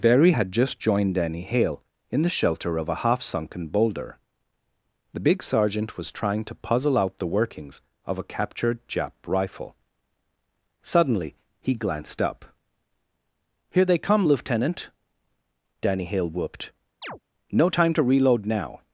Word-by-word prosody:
Barry 125 +9 +7
had 105 - +2
just 130 +4 +2
joined 100 -3 +1
Danny 85 -1 -2
Hale 120 +5 0 0.3
in 140 - 0
the 170 - +3
shelter 85 - 0
of 80 +1 -5
a 80 - -3
half 120 +1 +2
sunken 80 -4 -2
boulder. 105 +6 -1 1.0
The - - -7
big - - +3
sergeant 105 +1 0
was - - -3
trying 105 0 -2
to - - -10
puzzle 130 +3 +1
out 95 -4 0
the 95 - -3
workings 85 -8 -3 0.2
of - - -4
a - - -5
captured 120 0 -3
Jap - - -3 0.2
rifle. 95 0 -3 1.1
Suddenly 120 - +2 0.3
he 130 - +1
glanced 100 -10 -4
up. - - -2 1.3
"Here 185 0 +4
they 180 -2 +4
come, 205 -3 +3
Lieutenant!" 140 +2 0 0.9
Danny 95 -2 0
Hale 90 -2 -2
whooped. 90 +2 -6 0.8
"No 170 - +5
time 170 -2 +3
to 155 - +3
reload 130 -4 +4
now." 110 -3 -3
110 Hz, 145 wpm, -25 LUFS, 95-130 Hz, 1.3 s, Barry